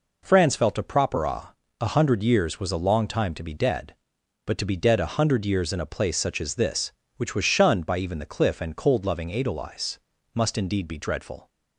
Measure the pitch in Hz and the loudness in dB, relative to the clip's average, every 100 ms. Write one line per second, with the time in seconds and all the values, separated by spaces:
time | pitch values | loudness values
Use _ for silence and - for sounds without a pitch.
0 | _ _ - 190 160 - 110 - - 143 | _ _ 4 6 6 4 0 0 -2 0
1 | 139 85 73 57 - _ _ _ 107 147 | 0 0 -2 -4 -10 _ _ _ 0 2
2 | 151 110 110 113 82 - 92 87 90 110 | 4 4 4 4 2 -4 -4 -2 2 2
3 | 107 117 98 82 82 76 123 73 - _ | 0 -2 -4 -4 -10 -2 -2 -2 -8 _
4 | _ _ _ _ - 110 95 92 117 113 | _ _ _ _ -6 -4 -2 0 2 2
5 | 82 - 151 123 101 95 85 92 78 - | 2 0 2 2 2 0 0 -4 -6 -2
6 | 98 - 92 - 73 - 107 - - _ | -2 0 -4 -4 -6 -2 -2 -2 -8 _
7 | _ _ 120 107 - - 190 101 80 90 | _ _ -4 -2 0 4 4 4 0 -4
8 | 92 82 71 - 139 - 82 78 147 123 | -4 -6 -10 0 0 0 -8 -2 0 2
9 | 95 85 82 104 135 78 - - - - | 0 -4 -4 -4 -4 -6 -8 -8 -10 -10
10 | _ _ _ 117 113 - 92 101 85 78 | _ _ _ -2 -2 0 -2 -2 -4 -8
11 | - 76 - 65 _ _ _ | -4 -6 -6 -16 _ _ _